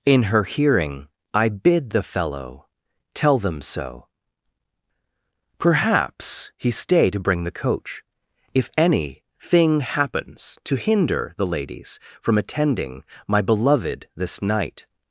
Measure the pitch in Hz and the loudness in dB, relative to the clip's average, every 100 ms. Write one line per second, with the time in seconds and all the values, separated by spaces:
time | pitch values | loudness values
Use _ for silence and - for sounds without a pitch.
0 | - 135 101 110 98 - 147 113 76 69 | 4 4 4 2 0 0 2 2 0 -6
1 | 71 _ _ 107 113 101 175 170 127 107 | -14 _ _ 0 0 2 2 2 0 -2
2 | - 92 80 69 64 67 _ _ _ _ | -2 -4 -4 -4 -10 -14 _ _ _ _
3 | _ - 147 135 98 76 - - 65 62 | _ -2 2 2 0 -2 -4 -4 -6 -12
4 | _ _ _ _ _ _ _ _ _ _ | _ _ _ _ _ _ _ _ _ _
5 | _ _ _ _ _ _ 170 156 202 165 | _ _ _ _ _ _ 2 2 2 0
6 | 67 - - - - _ 123 - - 180 | -2 -4 -4 -4 -6 _ -2 0 2 4
7 | 107 98 95 87 85 - 131 92 - - | 4 2 0 0 -2 -4 -2 -2 -4 -16
8 | _ _ _ _ _ 135 - - 170 117 | _ _ _ _ _ -4 -2 0 2 2
9 | 73 - _ _ - 175 160 156 127 151 | -2 -10 _ _ 2 4 4 2 -2 -2
10 | 139 - - - - - - 135 - 220 | -2 -4 -8 -10 -10 -10 -4 -4 0 0
11 | 139 76 60 - 95 82 69 60 - - | 2 0 -4 -4 -4 -2 -6 -10 -10 -12
12 | - - - 107 98 - 151 120 67 65 | -14 -6 0 0 0 -2 0 0 -4 -10
13 | - - - 104 95 107 127 143 82 67 | -18 -18 -2 0 2 2 4 2 0 -8
14 | - - 90 - 101 107 76 - - _ | -12 -8 -6 -2 -2 -2 -4 -8 -20 _
15 | _ | _